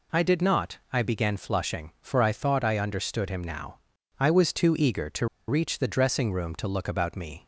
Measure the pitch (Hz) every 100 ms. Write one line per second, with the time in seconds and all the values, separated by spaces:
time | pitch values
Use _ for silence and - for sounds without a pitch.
0 | _ 165 170 180 185 151 85 - _ 127
1 | 107 110 107 104 - 98 - 85 76 _
2 | - 131 110 104 143 135 120 107 104 98
3 | - - 95 95 85 76 73 - _ _
4 | _ _ 139 175 175 - 170 160 147 101
5 | 78 - 117 _ - 147 165 - 120 131
6 | 131 - 117 92 85 80 101 98 92 92
7 | 87 95 82 76